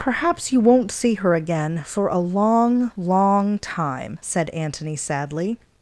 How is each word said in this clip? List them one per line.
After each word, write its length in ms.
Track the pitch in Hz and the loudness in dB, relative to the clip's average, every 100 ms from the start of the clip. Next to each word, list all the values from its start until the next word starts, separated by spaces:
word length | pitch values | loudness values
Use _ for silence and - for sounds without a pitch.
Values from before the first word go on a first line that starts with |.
"Perhaps 500 | - 233 330 339 - | -2 0 0 -2 0
you 80 | 254 | 4
won't 320 | 226 254 202 | 6 6 2
see 220 | - 240 | -2 0
her 220 | 202 190 | 2 2
again 480 | 170 160 160 151 165 | 2 0 -2 -2 -4
for 220 | - 208 196 | -4 -2 0
a 100 | 180 | 0
long, 720 | 175 196 214 233 233 247 247 - | 0 0 2 4 4 2 0 -4
long 640 | 175 185 196 202 202 208 | 0 2 4 2 2 -2
time," 640 | - - 151 127 - 156 | -4 -4 -4 -4 -10 -12
said 260 | - 180 156 | -4 -2 -2
Antony 460 | 165 156 - 156 151 | -4 -6 -6 -8 -8
sadly. 640 | - 143 143 151 185 233 _ _ | -6 -6 -4 -4 -4 -6 _ _